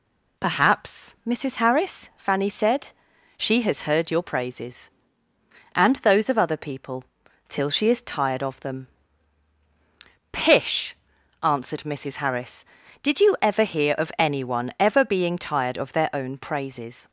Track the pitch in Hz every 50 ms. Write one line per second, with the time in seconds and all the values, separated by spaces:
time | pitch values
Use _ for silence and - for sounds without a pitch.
0 | _ _ _ _ _ _ _ _ - 180 160 - 143 170 220 - - - - -
1 | - - - _ _ 226 240 - - 269 - - 233 226 247 294 381 - - -
2 | - - _ _ - - 190 196 196 208 - - 214 214 247 285 - - _ _
3 | _ _ _ _ _ _ _ - - - 220 240 226 208 143 - - 151 151 160
4 | 170 - 165 165 175 - - 131 123 127 123 - 120 123 120 - - - _ _
5 | _ _ _ _ _ _ _ _ _ _ _ - _ _ _ - 180 220 269 -
6 | - 220 190 208 214 - 240 226 180 151 156 - - 151 131 - - - 127 131
7 | - _ _ _ _ _ _ _ _ _ - - 139 143 - - 214 220 240 233
8 | - - - 151 139 135 131 131 139 135 131 - - 139 131 131 131 _ _ _
9 | _ _ _ _ _ _ _ _ _ _ _ _ _ _ _ _ _ _ _ _
10 | - - _ _ _ _ - - - - 320 151 - - - - - - - _
11 | _ _ _ _ _ _ _ _ - 160 147 139 123 - 156 - - 151 147 135
12 | - 143 - - 143 135 127 123 123 - - - - _ - _ _ - - _
13 | - 277 285 - 403 415 370 - - 214 196 - 220 - - 156 147 147 143 -
14 | 160 - - - 165 151 143 139 131 123 123 120 120 123 - - 196 214 - 269
15 | 262 214 202 185 180 170 175 175 - - 156 139 127 127 123 - 135 - - 160
16 | 156 - - 143 131 127 135 139 - - 156 143 139 135 131 - 117 117 120 -
17 | - _